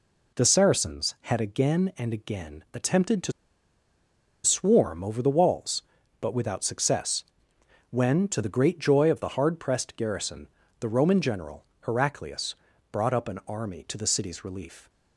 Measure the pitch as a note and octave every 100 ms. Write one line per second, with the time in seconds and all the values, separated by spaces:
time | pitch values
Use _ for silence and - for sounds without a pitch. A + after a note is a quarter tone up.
0 | _ _ _ - B2 - G3 C3+ E2 C#2+
1 | - - - A#2 G#2+ - C3+ E3 F#3+ -
2 | A#2 A2 - G2+ D#2 D2+ _ - - F#3
3 | F#3 A3 - - _ _ _ _ _ _
4 | _ _ _ _ - - F#3 A3 G2+ D#2+
5 | G2 A2 C3 C#3+ F3 F2 - - _ _
6 | _ _ A2 A#2+ A2+ F#2+ - - - C3
7 | - - - _ _ _ _ _ _ A#2
8 | B2 D3+ G3 - G#2+ B2 C#3+ E3+ D3 C#3
9 | D#3+ C#3+ F#2 - D3+ E3 - B2+ - -
10 | A2 F#2 - D2 D2+ _ _ _ A#2 A#2
11 | D#3 G3 D3 G2+ D2+ D2+ _ _ - A#2
12 | C#3+ - D2+ D2 - - _ _ _ G#2+
13 | A2+ B2 A#2 F#2+ - G#2+ A2 E2+ - G#2
14 | G#2+ - F#2+ E2 F#2+ F#2+ F2+ - _ _
15 | _